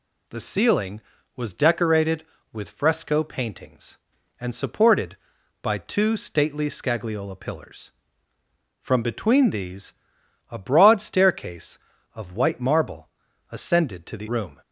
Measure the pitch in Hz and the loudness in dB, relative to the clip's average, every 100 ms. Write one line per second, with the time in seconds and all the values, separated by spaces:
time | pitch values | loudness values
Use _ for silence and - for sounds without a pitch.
0 | _ _ _ 113 - 190 240 147 95 107 | _ _ _ -10 -4 0 2 2 -2 -10
1 | _ _ _ - 117 92 147 165 165 160 | _ _ _ -8 -8 2 2 4 2 2
2 | 156 160 - _ _ 113 101 - 147 156 | 2 -2 -6 _ _ -10 -10 0 0 0
3 | - 151 156 - 117 95 85 - - - | -2 -2 -2 -4 -6 -8 -16 -18 -20 -20
4 | _ _ _ _ 123 - 127 - 226 170 | _ _ _ _ -6 -4 -6 4 4 6
5 | 90 - _ _ _ _ 113 107 - - | 0 -10 _ _ _ _ -2 -2 -2 0
6 | 214 220 - - 151 147 151 - 131 120 | 0 0 -2 0 0 -2 -4 -2 -2 -2
7 | 110 104 101 92 - 82 - - - _ | -4 -6 -8 -8 -8 -10 -12 -18 -20 _
8 | _ _ _ _ _ _ _ _ - 127 | _ _ _ _ _ _ _ _ 0 0
9 | 113 - 214 269 247 107 90 95 - _ | 0 -2 2 4 4 0 -6 -8 -12 _
10 | _ _ _ _ _ 113 95 147 202 220 | _ _ _ _ _ -12 2 6 6 6
11 | - 180 190 - 95 85 - - _ _ | 0 4 2 2 -10 -10 -14 -16 _ _
12 | _ 113 90 92 143 156 123 160 113 78 | _ -12 -10 -2 -2 0 0 0 0 -8
13 | - _ _ _ _ 113 - 170 147 90 | -16 _ _ _ _ -10 0 2 2 -4
14 | - - 107 117 90 71 _ | -10 -10 -4 -4 -4 -12 _